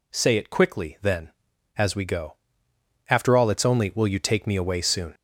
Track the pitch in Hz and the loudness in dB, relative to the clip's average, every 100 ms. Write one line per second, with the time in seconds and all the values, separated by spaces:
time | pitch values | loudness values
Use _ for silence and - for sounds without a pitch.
0 | _ - 139 107 - - 185 - 80 - | _ -2 0 0 -2 0 0 0 -10 -4
1 | 98 87 78 _ _ _ _ - 104 101 | -2 -2 -6 _ _ _ _ -2 -2 -2
2 | 92 90 78 - _ _ _ _ _ _ | -4 -6 -6 -16 _ _ _ _ _ _
3 | - 123 - 123 113 101 123 123 101 110 | 0 2 4 4 4 2 0 2 0 0
4 | 107 95 - 107 - 98 90 90 - - | 0 0 -2 -2 0 -2 -2 -4 -4 -4
5 | 85 - | -6 -12